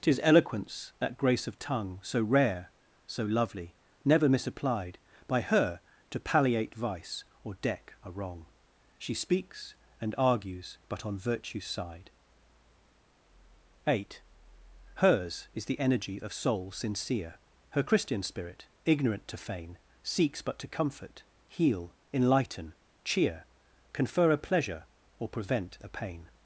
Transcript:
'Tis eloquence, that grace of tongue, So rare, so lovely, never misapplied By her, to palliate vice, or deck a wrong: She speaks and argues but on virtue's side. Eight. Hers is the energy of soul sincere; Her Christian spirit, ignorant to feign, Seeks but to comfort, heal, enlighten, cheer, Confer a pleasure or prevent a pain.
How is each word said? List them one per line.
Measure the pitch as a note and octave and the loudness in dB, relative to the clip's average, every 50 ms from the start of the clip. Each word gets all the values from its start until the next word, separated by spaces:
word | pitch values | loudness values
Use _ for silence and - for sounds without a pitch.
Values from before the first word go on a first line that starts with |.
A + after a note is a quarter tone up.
'Tis | - E3 C3+ - - | 4 2 2 4 6
eloquence, | D#3+ D#3 E3+ - - - G#2 - - - - - - _ _ | 8 8 8 8 6 -6 -6 -6 -6 -12 -14 -14 -16 _ _
that | B2 - B2 | -4 -4 -2
grace | - C#3 B2+ B2+ A2+ - | 2 4 4 4 2 0
of | B2 - _ | -8 -10 _
tongue, | - - C#3 A#2 G#2 F#2+ F#2 G2 | -6 -4 -4 -2 -2 -6 -8 -10
So | - - - B2 | -10 -2 0 0
rare, | A2+ G#2+ B2+ C#3 C#3 A2 F#2 F2+ F2+ - _ _ _ _ _ _ _ | 2 4 4 4 4 4 0 -4 -8 -14 _ _ _ _ _ _ _
so | - - - A2+ | -12 -6 -4 -2
lovely, | G#2 G#2+ A#2 A#2+ G#2+ - F#2+ E2+ F2 _ _ _ _ _ _ _ | 0 2 2 2 0 -2 -10 -10 -12 _ _ _ _ _ _ _
never | C3+ D3+ E3 D#3 | 4 6 6 6
misapplied | C3+ C3 B2 - B2+ - - - C3+ A#2+ G#2 F#2 F2+ F2+ - _ _ - - - | 6 4 4 2 -4 -6 -4 -2 -2 -2 -2 -4 -8 -12 -16 _ _ -20 -20 -6
By | - B2+ A#2+ | -2 -2 -2
her, | - - G#3+ G#3 C3 F#2 F2 - _ _ _ _ _ _ | 2 2 2 4 4 2 -2 -8 _ _ _ _ _ _
to | - - | -10 -8
palliate | - - - D#3 C#3 C3 A#2 A2 A2 G#2 - | -6 2 2 4 4 4 2 0 0 -4 -4
vice, | A2 A#2 A2 F#2+ E2+ - - - - - _ _ _ - | -6 -4 -4 -4 -6 -10 -12 -12 -12 -14 _ _ _ -12
or | A2 F#2+ | -12 -10
deck | - - B2 G2 - _ - - _ | -4 -4 -4 -4 -4 _ -20 -20 _
a | - G2 | -16 -12
wrong: | F2 G2 G2 F#2 F2 E2+ D#2+ - _ _ _ _ _ _ _ _ _ | -10 -8 -8 -8 -10 -12 -16 -20 _ _ _ _ _ _ _ _ _
She | _ - - A2+ | _ -8 -6 -6
speaks | - - - F3 F#3+ - - - - - - - _ - _ _ _ | -6 -2 -2 -2 -2 -2 -8 -16 -18 -16 -18 -18 _ -20 _ _ _
and | A2+ A2 G#2+ | -6 -6 0
argues | - C3 B2+ B2 G#2+ G2 G2 F2+ F2+ F2+ - - _ _ _ | 2 4 4 4 2 -2 -8 -10 -10 -12 -16 -20 _ _ _
but | G#2+ G2+ - | -8 -6 -6
on | G#2+ G2+ G2 | -6 -8 -4
virtue's | F#2 A#2+ A#2+ A2+ - - - G#2 - | -2 -2 -2 -2 -4 -8 -10 -8 -8
side. | - - - F2+ F2 E2+ F2 F#2 - _ _ _ _ _ _ _ _ _ _ _ _ _ _ _ _ _ _ _ _ _ _ _ _ _ - - - - - _ _ _ _ _ | -8 -8 -8 -8 -8 -10 -16 -18 -20 _ _ _ _ _ _ _ _ _ _ _ _ _ _ _ _ _ _ _ _ _ _ _ _ _ -20 -20 -20 -20 -20 _ _ _ _ _
Eight. | D#3 C3+ G2+ G2+ _ - - - _ - - - - - - - - - - - - - | 2 2 2 0 _ -16 -20 -20 _ -20 -20 -20 -20 -20 -20 -20 -20 -20 -20 -20 -18 0
Hers | - F#3+ F#3+ C#3+ G2+ F2+ E2+ - - - - - | 4 6 6 6 4 2 -4 -8 -12 -14 -10 -10
is | A2 - | -10 -6
the | - C3 - | -6 -4 0
energy | C#3 C3 B2+ A#2 - - F#2+ G2+ - | 2 2 2 2 0 -6 -8 -8 -8
of | G#2+ - | -10 -10
soul | - - C#3 A2+ F#2+ F2+ F#2+ | -2 0 0 0 0 -4 -8
sincere; | - - - G#2+ G#2 - - - C3 G#2+ E2+ E2 - - _ _ _ _ _ _ | -10 -6 -6 -4 -4 -6 -4 -2 -2 -2 -4 -6 -12 -18 _ _ _ _ _ _
Her | - C#3+ C#3 | -2 -2 2
Christian | - A3 G3+ - - B2+ G2+ F#2 | 2 2 2 2 -2 -4 -4 -4
spirit, | - - G#2 F2 F2 - - - _ _ _ _ | -6 -8 -8 -10 -10 -12 -16 -20 _ _ _ _
ignorant | E3 D#3 C#3+ C#3 A#2 G#2 G2 - | 2 2 4 4 0 0 0 -6
to | - - | -12 -14
feign, | - - - G2+ F2+ E2 E2+ F2 - _ _ _ _ | -12 -8 -8 -8 -8 -8 -12 -16 -18 _ _ _ _
Seeks | _ - - - E3+ C#3+ - - | _ -6 0 2 2 0 0 -4
but | - C3+ - | -8 -8 -8
to | - - | -8 -12
comfort, | C#3 - - D#3+ C#3 - - - - - - - _ _ _ _ | -10 -4 -2 -2 -2 -2 -6 -16 -18 -18 -20 -20 _ _ _ _
heal, | _ - - E3+ D3 G#2+ F2+ F2 F2 _ _ _ _ | _ -2 2 2 2 2 0 -6 -12 _ _ _ _
enlighten, | - C3 B2 B2 C3 C3+ C3 - - - E2 D#2+ - _ _ _ _ _ _ | 0 2 4 6 6 4 2 0 -8 -10 -12 -12 -14 _ _ _ _ _ _
cheer, | - - F#3+ E3 G#2 E2 D#2+ - _ _ _ _ _ _ _ _ _ - | -4 2 2 2 2 0 -4 -16 _ _ _ _ _ _ _ _ _ -2
Confer | - C3 A2+ - F3+ F3 E3 | -2 -2 0 2 4 4 4
a | D3+ | 4
pleasure | C#3+ - - F#3+ E3+ - G#2 E2+ D#2 - _ _ _ _ _ _ _ | 2 0 0 0 0 0 -2 -6 -10 -12 _ _ _ _ _ _ _
or | A#2+ G#2+ | -8 -6
prevent | - A#2+ G2+ F#2+ C3 A2+ F2+ F#2+ - - | -6 -6 -2 0 0 0 0 -4 -10 -16
a | - G2+ | -16 -14
pain. | - - A2 G2 F2 E2 E2 - _ _ _ | -10 -8 -8 -8 -10 -12 -16 -20 _ _ _